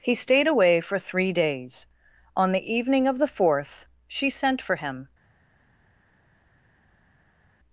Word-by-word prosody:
He 245 - +1
stayed 265 +5 +5
away 175 - +4
for 195 +4 -4
three 185 0 -2
days; 140 - -3 0.5
on 190 0 +1
the 190 +4 -2
evening 260 +3 +1
of 270 -1 0
the 300 - +2
fourth 150 - -1 0.2
she 275 - 0
sent 265 -2 0
for 185 -6 -2
him. 135 -3 -9
190 Hz, 125 wpm, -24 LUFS, 165-260 Hz, 0.5 s, stayed